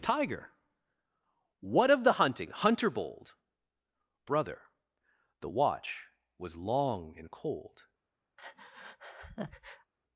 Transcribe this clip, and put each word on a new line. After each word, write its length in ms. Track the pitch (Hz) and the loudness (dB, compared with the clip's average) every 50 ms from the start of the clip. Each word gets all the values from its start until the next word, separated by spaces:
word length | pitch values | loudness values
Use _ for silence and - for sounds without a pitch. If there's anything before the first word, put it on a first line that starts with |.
Tiger!" 480 | - - 240 302 285 147 110 73 - - _ _ _ _ _ _ _ _ _ _ _ _ _ _ _ _ _ _ _ _ _ _ | 0 0 0 0 0 -2 -4 -8 -8 -16 _ _ _ _ _ _ _ _ _ _ _ _ _ _ _ _ _ _ _ _ _ _
What 320 | - 98 110 170 240 262 | -8 2 4 4 8 8
of 120 | 285 269 233 | 6 8 8
the 100 | 240 202 | 4 6
hunting, 360 | - 170 139 123 - 87 78 | 6 4 4 4 -2 -8 -10
hunter 400 | - - - 208 233 - - 185 | -6 4 4 4 6 6 2 0
bold? 460 | 127 107 85 67 - - - - - _ _ _ _ _ _ _ _ _ _ _ _ _ _ _ _ _ _ | 0 0 -4 -4 -8 -12 -18 -20 -20 _ _ _ _ _ _ _ _ _ _ _ _ _ _ _ _ _ _
Brother, 460 | - 139 151 143 - - - - - _ _ _ _ _ _ _ _ _ _ _ _ _ _ | 0 0 0 0 -2 -8 -12 -16 -20 _ _ _ _ _ _ _ _ _ _ _ _ _ _
the 80 | - 78 | -10 -4
watch 560 | 87 117 143 120 76 58 - - - - - - _ _ _ _ _ _ | 0 2 2 2 2 -2 -8 -10 -12 -12 -14 -20 _ _ _ _ _ _
was 160 | 90 85 82 | -12 -10 -10
long 640 | 85 90 104 120 139 143 135 113 92 82 78 80 82 | -8 -4 -2 0 0 2 0 -2 -2 -6 -12 -14 -16
and 140 | 80 80 | -16 -16
cold. 560 | - - - 156 - 76 - - _ - - _ _ _ _ _ _ _ _ _ _ - - - - - - - - - - - - _ - - - - - - - - - - - - - - - - _ _ _ _ _ _ _ | -16 -8 -6 -6 -6 -6 -10 -14 _ -20 -20 _ _ _ _ _ _ _ _ _ _ -20 -20 -20 -20 -20 -20 -20 -20 -20 -20 -20 -18 _ -18 -18 -18 -18 -18 -16 -10 -10 -10 -10 -12 -20 -20 -20 -20 -20 _ _ _ _ _ _ _